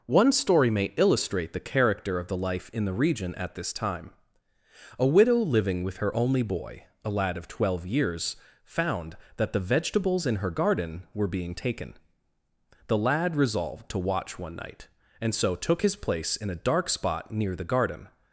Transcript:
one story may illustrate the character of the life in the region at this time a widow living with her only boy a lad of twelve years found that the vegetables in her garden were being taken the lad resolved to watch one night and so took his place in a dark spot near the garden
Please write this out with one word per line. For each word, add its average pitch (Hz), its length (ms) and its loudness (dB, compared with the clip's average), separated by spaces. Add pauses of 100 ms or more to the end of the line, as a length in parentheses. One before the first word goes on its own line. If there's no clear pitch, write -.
one 208 260 6
story 160 380 4
may 101 260 2
illustrate 101 580 2
the 90 60 -4
character 101 600 0
of 87 80 -6
the 95 100 -4
life 92 360 -4
in 110 120 -2
the 95 80 -2
region 104 420 0
at - 200 -8
this 90 160 -8
time 90 400 -6 (840)
a 127 80 2
widow 214 320 6
living 104 460 2
with 92 140 -4
her 104 180 -2
only 127 260 2
boy 85 440 -4 (200)
a 107 40 -2
lad 95 280 0
of 85 100 -10
twelve 92 380 -2
years 92 500 -2 (280)
found 101 520 -4 (220)
that 107 160 -2
the 107 60 2
vegetables 175 680 0
in 117 120 0
her 95 120 -2
garden 90 640 -2
were 104 140 0
being 87 260 -4
taken 101 400 -6 (920)
the 113 100 2
lad 156 380 2
resolved 104 540 0
to 101 100 -2
watch 92 400 -2
one 85 160 -8
night - 320 -12 (320)
and 113 160 -2
so 92 200 0
took - 280 0
his - 160 2
place - 400 -2
in 104 120 -6
a 92 60 -4
dark 139 340 0
spot - 420 -2
near 107 240 0
the 85 100 -6
garden 98 440 0 (240)